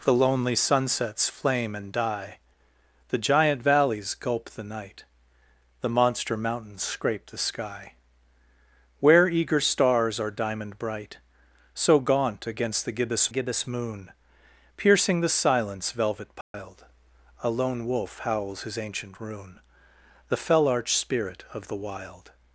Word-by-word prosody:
The 135 - +4
lonely 125 -1 +2
sunsets 125 -3 +2
flame 120 -6 -2
and 100 -1 -10
die; 105 -3 -4 0.7
The 125 - -1
giant 145 +3 +3
valleys 135 -8 +2
gulp 115 -2 -4
the 110 - -12
night; 105 -1 -12 0.8
The - - -2
monster 125 -1 +2
mountains 110 -3 -6
scrape - - -3
the - - -16
sky, - - -5 1.1
Where 170 +5 +8
eager 165 -2 +1
stars 120 -5 +3
are 110 -1 -3
diamond 105 -1 -6
bright. 110 -2 -8 0.6
So 155 -3 +5
gaunt 130 -5 0
against 115 -1 -2
the - - -4
gibbous 120 -1 +1
gibbous 125 -3 -2
moon, 115 -6 -7 0.6
Piercing 195 -3 +4
the 170 - +1
silence 100 -11 +1
velvet 110 -4 -4
piled, - - -16 0.6
A 120 - -1
lone 120 0 -2
wolf 125 0 -4
howls 105 -5 -4
his 110 +1 -8
ancient 100 -2 -7
rune, 100 -4 -12 0.7
The - - 0
fell 160 -3 +3
arch 120 -2 +2
spirit 110 -9 -3
of - - -10
the - - -6
Wild. 95 -3 -11
115 Hz, 135 wpm, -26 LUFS, 105-130 Hz, 1.1 s, Where